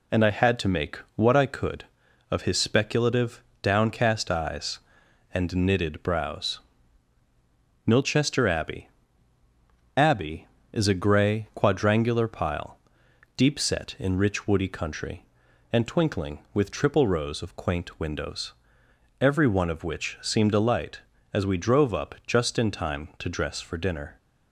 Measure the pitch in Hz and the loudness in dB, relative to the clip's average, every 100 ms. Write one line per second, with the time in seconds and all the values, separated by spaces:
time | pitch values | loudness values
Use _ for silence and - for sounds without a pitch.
0 | _ 117 107 101 120 123 98 87 73 - | _ 2 2 4 2 2 0 0 -2 -8
1 | - - 110 139 135 - 85 - - _ | -12 2 4 4 2 -2 -6 -6 -16 _
2 | _ _ _ 92 - 90 - 110 107 120 | _ _ _ -2 -2 -2 0 0 0 0
3 | 117 123 120 - _ _ 101 101 110 - | 0 0 -2 -6 _ _ 2 2 2 2
4 | 117 110 - 85 76 76 - - _ _ | 0 0 -2 -2 -2 -6 -8 -10 _ _
5 | _ _ _ 92 87 90 92 98 82 78 | _ _ _ -4 -2 2 2 2 -2 -4
6 | - 82 73 78 - - _ _ _ _ | -2 -2 -2 -6 -8 -10 _ _ _ _
7 | _ _ _ _ _ _ _ _ - 120 | _ _ _ _ _ _ _ _ 2 2
8 | 139 151 147 - 110 80 76 87 - _ | 2 -2 0 0 0 0 -4 -10 -16 _
9 | _ _ _ _ _ _ _ _ _ - | _ _ _ _ _ _ _ _ _ 2
10 | 156 120 78 82 - _ _ 117 104 92 | 4 2 -4 -10 -14 _ _ 0 2 2
11 | 101 101 104 107 107 - 110 95 107 110 | 4 4 4 0 -6 0 2 4 2 2
12 | 113 117 113 - 80 76 - - _ _ | 2 0 -2 -2 -4 -4 -8 -18 _ _
13 | _ _ _ - 131 147 - - - - | _ _ _ 2 2 2 -4 -4 -6 -6
14 | 95 92 104 - - 98 92 - 80 78 | -2 2 0 0 0 0 0 -4 -8 -6
15 | 80 80 _ _ _ _ _ 117 120 - | -10 -10 _ _ _ _ _ -2 0 0
16 | 160 - 73 76 _ 104 101 - 147 156 | 0 -2 -6 -8 _ -2 -2 0 0 2
17 | 117 82 73 76 85 - - 87 82 - | 2 2 -2 -8 -10 -6 -4 -4 -6 -8
18 | 78 73 80 - - _ _ _ _ _ | -6 -4 -8 -8 -12 _ _ _ _ _
19 | _ _ 135 156 143 95 85 80 85 73 | _ _ 2 4 2 2 0 -2 -6 -6
20 | - - - 113 107 104 110 104 76 - | -8 -8 -2 2 4 4 2 0 -4 -14
21 | _ _ _ 104 98 92 107 131 139 87 | _ _ _ -4 0 -2 2 2 2 0
22 | 71 - - 120 120 - 113 - 82 71 | -6 -12 -2 0 0 0 -2 -2 -6 -6
23 | 85 _ 92 87 73 - - 85 95 80 | -8 _ -8 -4 -6 -6 -10 -4 -4 -4
24 | 71 - _ _ _ | -10 -16 _ _ _